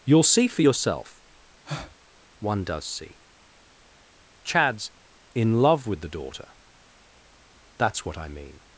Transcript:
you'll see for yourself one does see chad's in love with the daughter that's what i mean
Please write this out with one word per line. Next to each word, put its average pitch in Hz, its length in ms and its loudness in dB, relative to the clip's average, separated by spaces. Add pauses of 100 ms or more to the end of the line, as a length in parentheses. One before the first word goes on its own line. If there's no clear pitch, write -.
you'll 156 200 6
see 240 240 4
for 175 160 0
yourself 123 600 0 (1160)
one 104 240 -4
does 82 220 -6
see - 340 -14 (1300)
chad's 135 460 0 (440)
in 113 260 2
love 143 240 4
with 98 160 -4
the 85 140 -12
daughter 67 380 -12 (1200)
that's - 280 -2
what 85 120 -8
i 80 120 -12
mean 73 320 -16 (160)